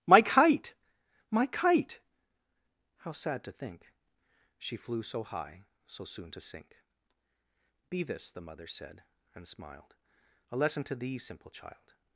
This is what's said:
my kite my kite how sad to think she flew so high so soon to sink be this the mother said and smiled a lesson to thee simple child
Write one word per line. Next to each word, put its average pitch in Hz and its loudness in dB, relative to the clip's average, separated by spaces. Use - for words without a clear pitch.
my 185 12
kite - 4
my 220 2
kite - 2
how - -10
sad 143 -4
to - -10
think 90 -14
she - -8
flew 117 -6
so 113 -6
high 85 -8
so - -12
soon - -12
to 95 -12
sink - -14
be 180 -4
this 113 -6
the 90 -14
mother 82 -14
said - -12
and 90 -12
smiled - -14
a 120 -6
lesson 147 0
to - -6
thee 127 -8
simple - -12
child - -18